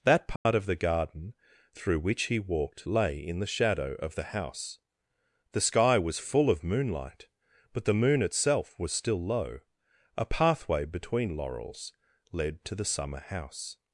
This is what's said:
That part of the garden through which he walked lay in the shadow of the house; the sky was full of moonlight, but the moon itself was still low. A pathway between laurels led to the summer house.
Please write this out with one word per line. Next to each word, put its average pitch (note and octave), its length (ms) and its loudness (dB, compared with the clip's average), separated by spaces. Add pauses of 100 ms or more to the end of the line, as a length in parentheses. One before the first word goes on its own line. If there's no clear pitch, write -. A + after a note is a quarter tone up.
That D3+ 240 6
part - 280 0
of G2+ 100 2
the G2 100 2
garden E2 580 -2 (400)
through E2+ 260 0
which F#2 240 0
he A#2 160 -2
walked E2+ 480 -4
lay F2 320 0
in E2+ 220 -6
the G2 140 -4
shadow D#2 460 0
of D#2+ 140 -4
the - 180 -6
house; - 460 -8 (760)
the G#2+ 80 0
sky A#2 380 4
was E2 320 -2
full C#3+ 180 4
of F#2+ 160 2
moonlight, F2 640 -2 (460)
but - 100 -4
the G#2 160 4
moon C3+ 220 4
itself - 580 0
was E2+ 140 -2
still G2+ 280 0
low. E2+ 380 -4 (560)
A A2+ 80 -2
pathway B2+ 600 2
between F2+ 500 -2
laurels B1+ 560 -8 (400)
led D#2+ 320 -4
to - 100 -8
the G2+ 120 -4
summer C#2 340 -4
house. - 560 -10 (180)